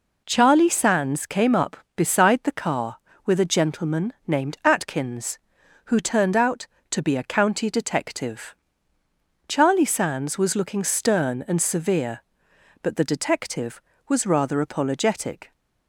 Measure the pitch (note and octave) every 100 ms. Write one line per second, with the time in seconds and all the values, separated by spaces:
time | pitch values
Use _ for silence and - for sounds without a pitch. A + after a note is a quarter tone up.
0 | _ _ - - B3 D4+ E4+ - A3+ F3
1 | C3+ C#3+ - G3 A#3+ A3 D3 - _ -
2 | E3+ - F#3+ B3+ - - F3 C3 A#2 -
3 | _ _ - F#3 F#3 - D#3 - D#3+ D#3+
4 | G#3 - - C#3+ C3+ - D3+ D3+ - D#3+
5 | B2+ A#2+ - - _ _ _ _ - A3
6 | - A3+ G3 F3+ A#3+ B3+ - _ _ -
7 | D#3 C3 - - G#3 G3+ A3 A#3 - D#3+
8 | - - B2+ A2 - _ _ _ _ _
9 | _ _ _ _ - - D#4 F#4+ D4 -
10 | F3 C3 D3 - F#3+ G3+ F3+ G3+ F#3 -
11 | - G3+ C#3 B2 - F3 - F3 E3 F3+
12 | A#2+ A2+ _ _ _ _ _ _ F3 -
13 | D#3 D3 - D#4+ - - A#2 - _ _
14 | _ C#4 G3+ D#3 C#3 C#3+ D3 - C3+ C#3
15 | A3 G3 A#2+ - - _ _ _